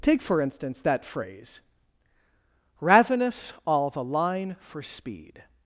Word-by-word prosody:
Take, 300 -2 +4
for 175 -6 +1
instance, 135 -1 -6
that - - 0
phrase: - - -10 1.2
Ravenous 240 - +4
all 145 -3 +2
the 140 -2 -7
line 180 +7 -2
for 155 -5 -14
speed. 105 - -12
160 Hz, 115 wpm, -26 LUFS, 140-195 Hz, 1.2 s, Take